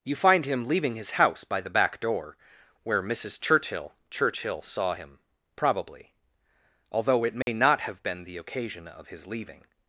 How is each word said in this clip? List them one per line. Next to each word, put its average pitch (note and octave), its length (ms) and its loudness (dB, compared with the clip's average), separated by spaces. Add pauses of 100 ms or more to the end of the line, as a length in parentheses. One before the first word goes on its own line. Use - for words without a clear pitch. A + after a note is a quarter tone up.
You C#3 120 -2
find F#3 300 6
him C3 180 0
leaving C#3 320 0
his A2 160 -8
house A#2 320 4
by G2 180 -2
the F#2 80 -10
back F#2+ 300 2
door, F2+ 360 -2 (480)
where G#2 200 0
Missus G#2+ 340 -6
Churchill G2 560 0 (160)
Churchill G#2+ 540 -2
saw F#2 320 -2
him, D2+ 260 -12 (380)
probably, G2 560 -2 (760)
although A#2 360 2
it A2+ 100 -2
may A#2+ 160 -2
not C3 300 4
have G2 200 -8
been F2+ 220 -6
the F2 140 -10
occasion F2+ 500 -8
of - 200 -16
his E2+ 200 -14
leaving. G#2 380 -10 (220)